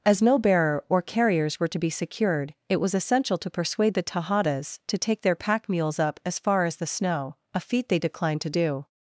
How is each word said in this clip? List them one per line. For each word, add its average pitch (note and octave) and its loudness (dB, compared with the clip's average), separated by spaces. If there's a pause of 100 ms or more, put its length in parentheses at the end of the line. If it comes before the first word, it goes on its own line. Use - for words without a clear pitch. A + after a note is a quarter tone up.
As G#3 4
no B3 6
bearer E3+ 2
or F3+ 2
carriers F3+ 0
were E3+ 0
to E3+ -6
be E3 0
secured, D#3 -2 (140)
it F#3+ 2
was G3 0
essential G#3+ 0
to E3+ -8
persuade G#3+ 0
the F#3+ 0
Tejadas E3+ -2
to G3+ -2
take A3 -2
their F#3 2
pack G#3+ -4
mules D#3+ 0
up D3+ 0
as - -6
far G3 2
as E3 -4
the E3 -6
snow, D#3 -4 (180)
a F3+ -2
feat A#3+ -2
they F3 2
declined D#3 -2
to D#3+ -6
do. D3 -2 (180)